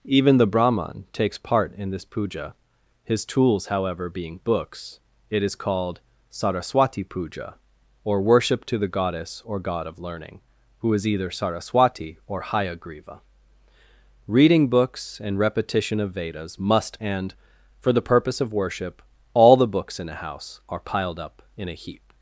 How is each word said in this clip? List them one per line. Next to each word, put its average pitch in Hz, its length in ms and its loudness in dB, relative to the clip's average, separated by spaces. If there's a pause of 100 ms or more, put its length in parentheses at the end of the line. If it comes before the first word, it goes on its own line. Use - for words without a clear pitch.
Even 135 320 6
the 120 100 6
Brahman 101 640 0
takes - 240 -2
part - 400 0
in 98 140 -6
this 92 140 -8
puja. 85 500 -8 (480)
His 110 200 -2
tools, 123 440 2
however, 92 420 -4
being 87 340 -10
books, - 560 -4 (300)
it 104 140 0
is 98 100 -2
called 92 480 -4 (300)
Saraswati 101 720 -2
puja, - 520 -10 (480)
or 101 180 0
worship 120 440 4
to 117 140 -2
the 101 80 0
goddess 90 580 -4
or 104 140 -6
god 87 260 -6
of 82 140 -14
learning, 85 400 -12 (400)
who 113 140 0
is 101 120 0
either 98 240 0
Saraswati 87 960 0
or 95 160 -6
Hayagriva. 87 760 -6 (1080)
Reading 147 420 6
books - 540 0
and 101 140 -4
repetition 107 640 0
of 101 140 -4
Vedas 82 440 -10
must 107 420 0
and, 95 360 -6 (440)
for 127 140 2
the 117 80 4
purpose 123 400 0
of 113 120 -4
worship, 92 500 -6 (320)
all 120 200 12
the 127 120 4
books 95 320 -6
in 85 100 -8
a 78 60 -12
house - 520 -12
are 87 120 -8
piled 90 400 -4
up 76 240 -14 (120)
in 95 140 -8
a 80 60 -10
heap. - 460 -18